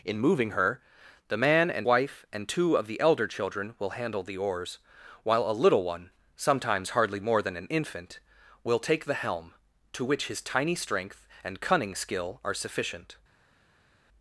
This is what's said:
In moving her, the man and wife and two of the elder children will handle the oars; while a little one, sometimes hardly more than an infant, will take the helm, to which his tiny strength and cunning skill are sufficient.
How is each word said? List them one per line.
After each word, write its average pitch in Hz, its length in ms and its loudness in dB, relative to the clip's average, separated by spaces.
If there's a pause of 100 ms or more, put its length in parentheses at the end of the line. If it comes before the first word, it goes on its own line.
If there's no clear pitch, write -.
In 107 160 -4
moving 127 320 2
her, 98 300 0 (460)
the 107 100 -2
man 156 340 4
and 107 160 -2
wife 123 480 2
and 104 160 -8
two 175 280 2
of 107 100 0
the 110 140 -6
elder 131 260 4
children 101 520 -6
will 98 120 -2
handle 107 320 -4
the 95 140 -8
oars; 90 420 -4 (440)
while 110 260 2
a 110 120 -2
little 143 240 6
one, 87 260 -6 (240)
sometimes 110 560 0
hardly 101 300 2
more 110 220 2
than 92 140 -4
an 90 120 -10
infant, 151 500 -6 (460)
will 117 160 2
take 160 240 0
the 139 100 -2
helm, 85 400 -4 (380)
to 127 120 -4
which 139 220 0
his 107 140 -6
tiny 147 340 0
strength - 540 -6 (160)
and 95 160 -8
cunning 120 340 2
skill 90 480 -6
are 98 120 -4
sufficient. - 640 -6 (1040)